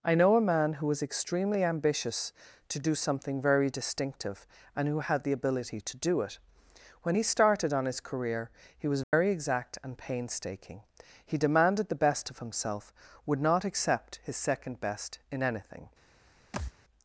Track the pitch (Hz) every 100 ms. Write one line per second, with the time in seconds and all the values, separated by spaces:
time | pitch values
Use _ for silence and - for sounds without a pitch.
0 | - 165 185 226 208 165 151 147 151 143
1 | 147 - - 175 196 202 175 160 151 143
2 | 120 - - _ - - _ 147 147 151
3 | - 139 - 135 139 139 139 131 - -
4 | 139 - 101 98 - - - - 143 151
5 | 139 147 143 131 135 131 123 110 - 127
6 | 160 165 101 - - - _ - - -
7 | 170 190 220 - 214 208 156 139 131 123
8 | - 131 120 113 117 - - _ 151 139
9 | 131 156 190 180 147 123 123 - 135 123
10 | - 123 120 - 95 95 - 92 _ _
11 | - - - 147 147 156 175 202 202 156
12 | 151 143 - 131 117 - 113 104 - _
13 | - - - 139 151 175 196 - - 123
14 | - - - 131 - 135 - 120 104 104
15 | - - _ 135 131 110 - - - _
16 | _ _ _ _ _ - - _ _ _